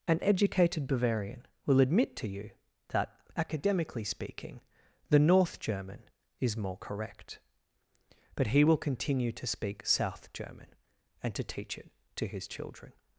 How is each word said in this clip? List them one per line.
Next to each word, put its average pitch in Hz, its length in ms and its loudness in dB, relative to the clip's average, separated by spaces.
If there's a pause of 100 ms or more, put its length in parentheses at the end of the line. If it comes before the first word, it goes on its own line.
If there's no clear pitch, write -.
An 160 140 2
educated 180 640 2
Bavarian 117 580 0 (200)
will 135 140 6
admit 160 380 4
to - 100 -6
you 98 240 -8 (380)
that, - 300 -2 (180)
academically 165 680 -2
speaking, - 580 -10 (480)
the 147 100 8
North 175 400 4
German 98 500 -6 (300)
is 110 180 -2
more 98 200 -4
correct; - 640 -10 (960)
but 131 120 0
he 139 160 4
will 156 160 6
continue 127 540 -2
to - 140 -10
speak - 400 -6
South - 460 -4
German - 360 -12 (540)
and 117 140 -4
to 120 80 -4
teach - 340 -8
it - 120 -16 (260)
to 110 100 -2
his 98 220 -8
children. - 440 -12 (260)